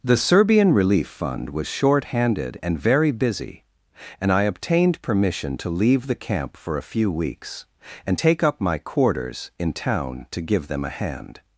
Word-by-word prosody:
The 125 -1 +4
Serbian 200 - +6
Relief 95 - +3
Fund 65 +1 -7
was 75 +2 -5
short 140 0 +2
handed 115 - -1
and 85 -2 -2
very 145 - +3
busy, 115 -4 -4 0.5
and 95 0 +1
I 95 +2 +4
obtained 170 - +1
permission 95 - -1
to 85 - -6
leave 120 +10 +2
the 125 - -2
camp - - -5
for - - -6
a - - -4
few 110 -3 -1
weeks 80 -1 -6 0.4
and 95 - 0
take 160 0 +3
up 150 -6 +1
my 85 -5 0
quarters 60 -3 -2
in 85 -3 -2
town 65 -2 -4
to 90 - -5
give 75 -2 -2
them 70 -2 -4
a - - -5
hand. - - -8
100 Hz, 175 wpm, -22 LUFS, 80-135 Hz, 0.5 s, Serbian